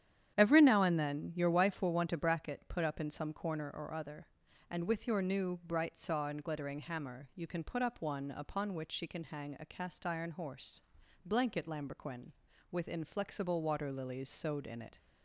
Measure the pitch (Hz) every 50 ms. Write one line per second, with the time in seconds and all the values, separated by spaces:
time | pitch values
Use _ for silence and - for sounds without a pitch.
0 | _ _ _ _ _ _ _ - 208 208 277 320 302 269 226 202 190 180 170 160
1 | 151 143 143 147 160 170 165 175 175 175 165 175 185 202 - - 196 180 165 170
2 | 170 165 175 147 - 165 165 160 - - 147 - - _ - 180 165 156 - -
3 | 151 151 - - 160 151 151 - - 165 156 151 151 143 - - 151 - - 160
4 | 147 151 151 156 165 _ _ _ _ _ - - - _ - 170 170 185 226 -
5 | - 247 220 202 185 185 196 196 190 180 180 175 175 165 170 165 165 - - -
6 | - - 165 151 147 147 147 151 147 - 156 151 143 143 143 147 - - 170 160
7 | 147 131 123 127 143 - _ 190 170 - - 170 156 - - 247 247 240 - -
8 | 170 151 143 139 139 139 - - 143 - - 196 208 208 190 165 160 - - -
9 | 175 160 - 170 160 - 160 147 143 147 139 - 160 _ - - 180 180 - -
10 | - 180 170 165 165 170 160 185 170 143 131 - - - - - _ _ - -
11 | - - - - - 170 202 240 262 226 - 170 - 160 160 151 143 135 - -
12 | - 147 123 123 123 - - _ _ _ _ - _ _ - 175 165 - 165 170
13 | 156 - - 202 202 - - - 190 175 175 170 160 156 151 143 151 139 139 135
14 | 131 127 127 131 135 135 - - - 156 147 143 135 - 117 117 113 - - -
15 | _ _ _ _